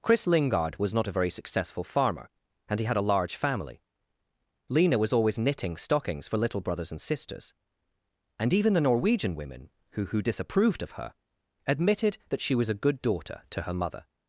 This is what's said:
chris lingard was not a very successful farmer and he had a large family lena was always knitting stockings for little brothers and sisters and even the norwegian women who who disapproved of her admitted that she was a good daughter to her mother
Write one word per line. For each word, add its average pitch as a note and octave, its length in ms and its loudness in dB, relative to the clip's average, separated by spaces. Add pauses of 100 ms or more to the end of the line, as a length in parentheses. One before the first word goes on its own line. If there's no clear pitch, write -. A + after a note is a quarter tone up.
chris A3+ 220 4
lingard C3 540 2
was G2+ 160 0
not A2 120 2
a G2+ 40 -4
very F#2 180 0
successful - 540 -4
farmer G#2+ 460 -2 (380)
and G#2+ 120 -2
he A2 80 -2
had A#2+ 100 0
a G2+ 140 2
large F#2 240 2
family F#2+ 460 -4 (840)
lena D3+ 300 4
was G#2+ 160 2
always A2 240 4
knitting A2 400 0
stockings F2 500 -2
for - 100 -2
little G#2+ 240 0
brothers E2+ 300 -4
and D#2 80 -8
sisters - 540 -6 (880)
and A#2 120 2
even G#3 220 4
the D#3+ 140 2
norwegian B2+ 480 2
women C2+ 340 -10 (220)
who G#2 140 -2
who G#2+ 180 -2
disapproved F#3+ 580 0
of D#2 100 -8
her - 220 -10 (520)
admitted F#3 500 0 (140)
that C3+ 100 -2
she - 160 0
was A#2 140 2
a G#2 140 -4
good C#3 180 0
daughter F#2+ 480 -4
to - 120 -6
her F2+ 120 -4
mother F2+ 320 -4 (220)